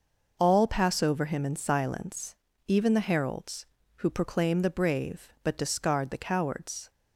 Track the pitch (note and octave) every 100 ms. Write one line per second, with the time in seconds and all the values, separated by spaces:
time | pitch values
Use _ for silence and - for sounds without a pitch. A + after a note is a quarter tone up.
0 | _ _ _ _ F3+ F#3+ A3 - F#3 -
1 | D3+ D3 D3+ D3+ C#3 - - C#3+ C3 -
2 | - - - _ _ _ - G3 A3 A3
3 | G3 E3 C3+ - - - - _ _ _
4 | F3 - F3 - E3+ F3 F#3 - F3+ C3+
5 | C#3+ F3+ - _ D#3 - C#3+ - E3 C#3+
6 | C3+ - - F#3 D3+ - - - - _
7 | _